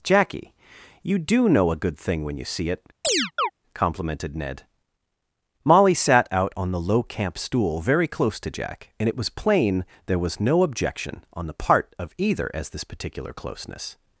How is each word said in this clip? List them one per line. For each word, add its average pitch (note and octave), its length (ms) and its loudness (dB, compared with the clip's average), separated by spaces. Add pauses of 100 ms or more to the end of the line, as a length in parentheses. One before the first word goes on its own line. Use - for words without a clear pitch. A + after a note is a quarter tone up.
"Jackie, - 500 0 (500)
you F#3+ 140 0
do A3 320 4
know G2 220 6
a E2 40 0
good D#2 220 -2
thing D#2+ 260 -2
when D2 140 -6
you B1 80 -10
see - 240 -4
it," - 140 -4 (920)
complimented D#2+ 640 -4
Ned. C#2+ 280 -8 (1000)
Molly F3+ 280 8
sat B2+ 360 4
out F#2+ 280 0
on F#2 140 -2
the F2+ 80 0
low G#2 240 2
camp - 340 -6
stool F2 420 0
very D3 280 2
close - 340 -2
to - 80 -6
Jack, - 500 -10
and A2 80 2
it A2 80 0
was A2+ 140 -4
plain G#2+ 560 2 (220)
there F#2 100 0
was F2 220 -4
no D3 240 2
objection - 600 -6 (100)
on F2 120 -8
the D#2 80 -8
part - 460 0
of F2 180 -10
either F3+ 360 -2
as D#2+ 160 -6
this - 140 -10
particular - 480 -10
closeness. - 640 -12 (240)